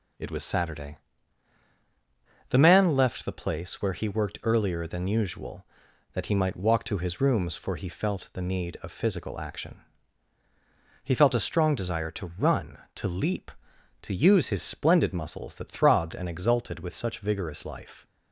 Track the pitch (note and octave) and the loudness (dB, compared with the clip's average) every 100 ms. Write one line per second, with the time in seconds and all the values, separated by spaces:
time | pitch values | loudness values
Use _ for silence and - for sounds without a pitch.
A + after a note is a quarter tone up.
0 | _ _ D#2 D#2 - F#2+ E2+ D2 C#2+ D#2 | _ _ -6 -4 0 0 0 -4 -10 -12
1 | _ _ _ _ _ _ _ _ _ _ | _ _ _ _ _ _ _ _ _ _
2 | _ _ _ _ _ C3 D#3+ F#3+ F#3 C3+ | _ _ _ _ _ 6 8 8 6 4
3 | B2+ - - - - D#2+ F2+ - G2 F2+ | 2 0 -8 -4 -2 -2 -4 -2 -2 0
4 | G#2+ G2+ G2+ - A2+ A2+ G2+ E2+ E2+ F2+ | -2 0 -2 -2 0 2 2 -2 -2 -2
5 | F#2 A2 G2 F2 B1 F#2 _ _ _ _ | 0 2 0 -4 -10 -12 _ _ _ _
6 | _ - - G2+ F#2+ - G2+ A2+ - G2 | _ -6 0 2 2 0 2 2 0 -2
7 | F2+ - C#3 A#2 F2 - - E2 F#2 - | -2 0 2 2 0 -4 -4 -6 -6 -4
8 | G#2+ G2 - F#2 F2+ F#2 F2 - - - | -4 -4 -8 -6 -2 -2 -4 -6 -12 -4
9 | A2+ F2+ D#2+ A1+ D#2 - - - _ _ | -2 -2 -6 -8 -8 -10 -12 -14 _ _
10 | _ _ _ _ _ _ _ _ _ _ | _ _ _ _ _ _ _ _ _ _
11 | - B2+ C#3+ A#2 - E3+ D#3 C3 F2+ E2 | -2 4 4 4 0 2 2 2 0 -2
12 | D#2+ - F2 E2+ D3 B2+ D2+ - - - | -4 -6 -10 -2 0 0 -4 -18 -14 -6
13 | G2 F2+ D3+ F#3 - - _ _ _ _ | -4 -2 -2 -4 -8 -20 _ _ _ _
14 | - F#2+ E3 G3+ - F#2 - - D3+ F3+ | -6 2 6 6 4 0 -2 0 2 4
15 | G2 F2 D#2 - A2+ - - - D3 G#2+ | 2 -2 -6 -8 -10 -10 -12 2 4 4
16 | E2 - F2+ E2 F#2+ A#2+ - E2 F2 - | 0 -6 -6 -2 0 0 -2 -8 -6 -4
17 | A#2 - G2+ G2 E2 D2 - C2+ - - | -4 -4 -2 -2 -4 -6 -10 -10 -14 -20
18 | _ _ _ | _ _ _